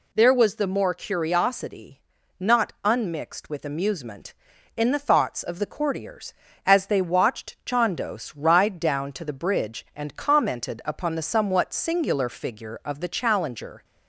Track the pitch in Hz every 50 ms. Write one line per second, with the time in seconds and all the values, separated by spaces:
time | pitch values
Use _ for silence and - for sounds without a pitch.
0 | _ _ _ 214 226 247 262 247 233 208 - - 208 185 190 196 196 180 175 -
1 | - - 196 175 160 160 170 175 190 240 262 - - 131 - 101 107 117 135 _
2 | _ _ _ _ _ _ _ _ 180 208 240 233 196 - _ _ - 208 233 254
3 | 226 175 165 151 123 _ - - - - 151 139 - 143 147 160 190 214 208 151
4 | 131 117 104 - - - - _ _ _ _ _ _ _ _ - 226 240 277 277
5 | - - 190 151 135 120 _ - - - 175 175 208 - - - 294 294 240 143
6 | 107 98 76 - - - _ _ _ - - _ _ - 196 196 - - 214 196
7 | 185 165 175 180 196 240 - - - - - _ _ - 254 247 233 214 175 139
8 | 101 82 90 113 - - - 143 143 160 170 175 202 214 190 160 165 156 143 139
9 | 139 143 139 - 160 147 139 135 170 185 202 165 113 107 113 - - _ _ -
10 | 151 147 - - - - 294 302 254 175 127 120 - - 117 110 - - 156 -
11 | - 170 160 165 160 - - 220 214 196 185 185 - _ - - - - 339 359
12 | 311 208 156 139 127 123 - - - 131 107 107 113 110 113 - _ 135 143 143
13 | 175 175 - - - 233 214 196 170 135 120 - 113 87 - 113 _ _ _ _
14 | _